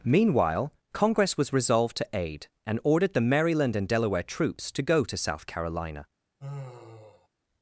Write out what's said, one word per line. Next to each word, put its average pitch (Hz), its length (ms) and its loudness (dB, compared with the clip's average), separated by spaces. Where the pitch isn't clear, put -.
Meanwhile 120 680 2
Congress 208 440 2
was - 160 -2
resolved 117 420 2
to - 160 -4
aid, 80 360 -6
and 110 180 -2
ordered 170 300 2
the 123 80 2
Maryland 143 560 2
and 98 100 -2
Delaware 104 360 0
troops - 500 -4
to - 80 -4
go 151 240 2
to - 100 -8
South 76 300 -6
Carolina. 82 600 -6